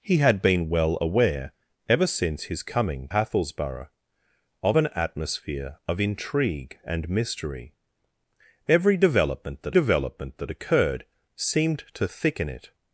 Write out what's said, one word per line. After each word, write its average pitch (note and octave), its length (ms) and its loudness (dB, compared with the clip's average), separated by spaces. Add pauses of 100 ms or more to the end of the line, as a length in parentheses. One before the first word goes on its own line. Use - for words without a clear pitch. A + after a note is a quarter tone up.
He F3+ 160 2
had B2 240 4
been F2+ 280 4
well D#2+ 300 2
aware E2 540 0 (340)
ever D#3 200 4
since - 380 -4
his - 180 -8
coming D2+ 440 -4
Hathelsborough D#2 800 -4 (720)
of G#2+ 160 2
an D#3 120 4
atmosphere D2 880 -6 (100)
of F2 120 -2
intrigue G2+ 840 -4
and E2 240 -4
mystery; D#2 680 -6 (920)
every F3+ 300 4
development E2 640 0
that C#2 140 -6
development C#2+ 680 0
that C#2 140 -8
occurred D#2+ 560 0 (280)
seemed D#3+ 600 -2
to - 120 -2
thicken F2 440 -4
it. - 220 -14 (220)